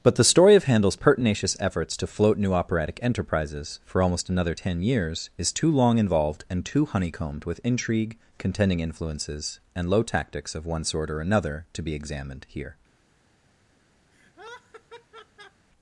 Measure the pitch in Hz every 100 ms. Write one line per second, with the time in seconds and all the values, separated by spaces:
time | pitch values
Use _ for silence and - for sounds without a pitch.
0 | 127 - 120 - 190 202 - 110 98 -
1 | - - 117 101 98 - 98 87 80 -
2 | 92 - 107 104 98 90 - 87 76 -
3 | 123 110 85 80 76 73 73 - _ 92
4 | 90 87 - 90 85 80 98 87 101 131
5 | 82 82 - - 87 - 156 143 120 117
6 | 104 82 76 76 - 90 87 139 151 104
7 | 87 - 78 73 85 85 120 123 - 113
8 | 110 113 _ _ 98 92 98 87 82 78
9 | 82 73 - 73 - - _ 92 87 101
10 | 117 82 71 73 - 82 82 80 78 80
11 | 78 76 82 104 80 73 80 - 80 76
12 | 73 76 69 67 - - 64 - _ _
13 | _ _ _ _ _ _ _ _ _ _
14 | _ _ _ - 440 480 _ 466 _ 466
15 | _ 440 - _ 403 _ _ _